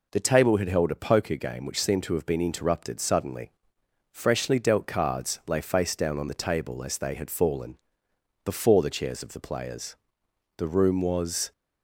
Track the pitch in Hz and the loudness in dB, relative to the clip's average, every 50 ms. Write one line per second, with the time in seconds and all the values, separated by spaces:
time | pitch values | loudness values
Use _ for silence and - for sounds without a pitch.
0 | _ _ - 110 - - 131 131 131 120 110 101 101 87 92 90 85 78 76 - | _ _ -4 -2 0 6 6 8 8 8 4 2 0 0 2 2 2 2 0 -6
1 | - - 113 110 - - 82 67 - 65 60 62 67 69 - - - - 101 92 | 2 4 4 4 4 0 -6 -6 -4 -8 -8 -8 -10 -6 -4 -2 0 0 0 0
2 | - - 90 80 78 - 82 82 87 87 82 - 76 85 82 - - - 60 - | 0 -2 -4 -4 0 -2 -2 0 0 -2 -2 -2 0 0 0 0 -4 -12 -8 -6
3 | - - 95 82 73 71 64 60 60 - _ _ _ _ _ _ _ _ _ _ | -2 0 0 0 0 -4 -10 -10 -12 -14 _ _ _ _ _ _ _ _ _ _
4 | _ _ _ - - 120 117 - - - 139 127 113 117 107 98 92 - - 92 | _ _ _ -2 0 2 2 2 2 0 0 2 4 2 2 2 0 -2 -2 -2
5 | 80 69 64 65 64 - - - _ - 82 78 - - - 92 90 - - - | -2 0 -2 -4 -6 -6 -8 -8 _ -4 -4 -4 -2 0 0 0 0 0 -2 -2
6 | 85 78 76 71 73 71 67 - - 95 85 82 - - 62 64 64 67 - - | -2 -2 -2 -4 -4 -6 -8 -6 -4 -2 -2 -2 -4 -6 -10 -8 -8 -8 -6 -6
7 | 71 69 71 69 73 - - - 90 80 71 67 60 62 64 _ _ _ _ _ | -6 -6 -6 -8 -8 -10 0 0 2 2 2 -2 -8 -12 -16 _ _ _ _ _
8 | _ _ _ _ _ _ _ _ _ 98 95 - - 120 107 95 76 71 - - | _ _ _ _ _ _ _ _ _ -6 -6 2 4 6 6 6 6 2 -4 -4
9 | 73 65 62 - - 57 - - - - 73 65 62 62 60 58 - - - _ | -6 -6 -6 -8 -12 -14 -14 -16 -10 -8 -8 -8 -8 -10 -10 -10 -12 -14 -14 _
10 | _ _ _ _ _ _ _ _ _ _ _ - 87 78 80 95 95 95 95 92 | _ _ _ _ _ _ _ _ _ _ _ -6 -6 0 4 4 4 4 4 2
11 | 90 90 90 90 85 85 85 - - - _ _ _ _ _ _ | 0 0 0 -2 -2 -4 -4 -6 -6 -6 _ _ _ _ _ _